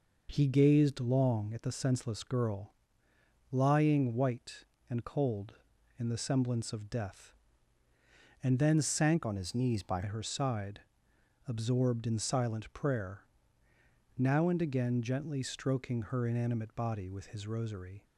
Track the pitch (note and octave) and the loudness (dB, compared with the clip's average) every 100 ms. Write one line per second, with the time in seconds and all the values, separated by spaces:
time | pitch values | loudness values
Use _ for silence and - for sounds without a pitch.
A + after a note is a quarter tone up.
0 | _ _ - - C#3+ C3 C#3+ D3 D3 - | _ _ -6 2 4 6 8 8 4 2
1 | A#2+ C3 C3 A2+ G#2 A2+ B2+ - C3+ B2 | 0 2 4 2 -2 -6 -6 -2 0 0
2 | - G#2 - B2+ A2+ G2 G2+ _ _ _ | -2 -8 -4 -2 0 -2 -10 _ _ _
3 | _ _ _ _ _ B2+ C3+ D3 D3+ D3 | _ _ _ _ _ 2 4 4 4 4
4 | B2+ A#2 C3+ A#2 - - _ _ _ A#2+ | 2 2 0 -2 -12 -20 _ _ _ -6
5 | - D3 C3+ G#2 G2+ - _ _ _ - | -4 -2 0 -2 -8 -16 _ _ _ -6
6 | A#2 A2+ - C3+ B2 A#2+ - A2+ G#2 A#2+ | -4 -4 0 0 2 -2 -4 -8 -6 -6
7 | G2 - - _ _ _ _ _ _ _ | -6 -10 -20 _ _ _ _ _ _ _
8 | _ - - _ C3 B2+ D3+ D#3 C3+ - | _ -20 -20 _ 0 2 4 4 2 2
9 | D#3 E3 A#2 G2 F2+ A#2+ B2+ A2 - F2+ | 2 2 0 -4 -4 -2 0 0 -2 -4
10 | G2+ A2 G#2 - C3+ A2 G2+ G#2 _ _ | -2 -6 -8 -4 -2 -2 -6 -12 _ _
11 | _ _ _ _ - A2+ A2+ B2+ B2+ A#2+ | _ _ _ _ -8 -6 0 2 2 0
12 | A#2 A2 - C3 A#2+ A2 - - D3 B2 | -2 -2 0 0 0 -2 -8 -4 -2 -2
13 | F#2+ G2 _ _ _ _ _ _ _ _ | -4 -10 _ _ _ _ _ _ _ _
14 | _ - C3 D3 E3+ F3 E3 C3 B2 B2 | _ -2 2 4 2 0 0 0 0 0
15 | A#2 C3 D#3+ C#3+ B2 - C#3 C3 - A#2 | 0 -4 -4 -6 -6 -4 0 -2 -2 -4
16 | G#2+ B2+ A#2 A#2+ A#2+ A#2 A2 - A#2 G#2+ | -2 -2 0 0 0 -2 -4 -4 -4 -4
17 | F#2 G2 - G#2+ G2+ A2+ A2+ G2+ F2+ G2+ | -6 -10 -10 -10 -6 -4 -4 -8 -12 -16
18 | _ | _